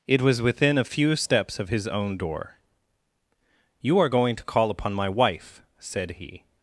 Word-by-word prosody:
It 135 0 +4
was 130 -2 +3
within 140 +4 +3
a 130 - +2
few 150 +4 +1
steps 150 - 0
of 105 - -6
his 110 -4 -2
own 100 -1 -4
door. 80 -4 -8 1.2
'You 160 +11 +3
are 170 - +4
going 125 -3 +1
to - - -13
call 110 -1 +1
upon 105 0 -6
my 100 0 -2
wife,' 110 -4 0 0.2
said - - -7
he. - - -16
120 Hz, 180 wpm, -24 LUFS, 100-135 Hz, 1.2 s, It